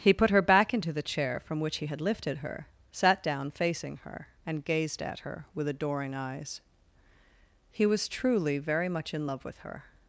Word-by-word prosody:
He 195 -2 +8
put 225 +1 +4
her 200 0 +8
back 195 +5 +7
into 200 -9 0
the 150 -1 -4
chair 140 -4 -1
from 155 -1 -4
which 155 0 -1
he 150 - -5
had 150 0 -6
lifted 210 +6 -2
her, - - -8 0.3
sat 190 0 +5
down 145 -3 -3
facing 165 - -2
her, - - -14 0.2
and 155 -3 -4
gazed 160 -2 0
at - - -6
her 155 - -10
with 150 -1 -3
adoring 140 -1 -3
eyes. 135 +2 -7 1.1
He 215 - +2
was 210 -1 +3
truly 200 - +1
very 155 +5 0
much 165 -2 -5
in 150 -2 -3
love 135 -2 -6
with - - -11
her. - - -14
155 Hz, 195 wpm, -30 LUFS, 145-190 Hz, 1.1 s, He